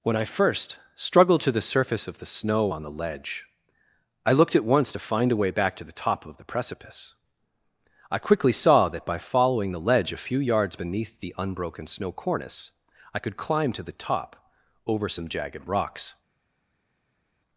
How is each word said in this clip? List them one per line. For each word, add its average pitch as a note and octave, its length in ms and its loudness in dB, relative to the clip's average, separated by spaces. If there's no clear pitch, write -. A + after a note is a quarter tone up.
When A2+ 120 2
I A2 100 0
first - 540 0
struggled F3+ 460 6
to C3+ 100 2
the A2 100 0
surface - 460 0
of E2+ 100 -12
the - 80 -16
snow G#2+ 460 0
on D#2+ 140 -4
the D2+ 80 -10
ledge, D2+ 560 -8
I A2 60 4
looked D3+ 240 6
at C#3 80 6
once B2+ 300 4
to - 80 -4
find A#2+ 340 2
a A2+ 40 4
way G2+ 140 2
back F#2+ 260 2
to - 80 -14
the D2+ 160 -16
top - 260 -2
of D2+ 100 -14
the - 80 -20
precipice. - 680 -6
I - 80 -2
quickly - 340 4
saw A#2+ 380 6
that E2+ 160 -8
by F2 100 -2
following B2 560 0
the E2 80 -6
ledge G2 320 2
a - 60 -10
few B2+ 200 -4
yards A2 380 0
beneath G2 460 -6
the F2+ 180 -10
unbroken F2 480 -6
snow F#2 240 -6
cornice F2+ 600 -6
I G#2+ 60 -4
could G#2+ 160 -8
climb D3+ 380 -2
to F2+ 100 -8
the D#2+ 80 -10
top - 580 -8
over G#2+ 240 -2
some E2+ 200 -6
jagged D2+ 400 -8
rocks. - 480 -4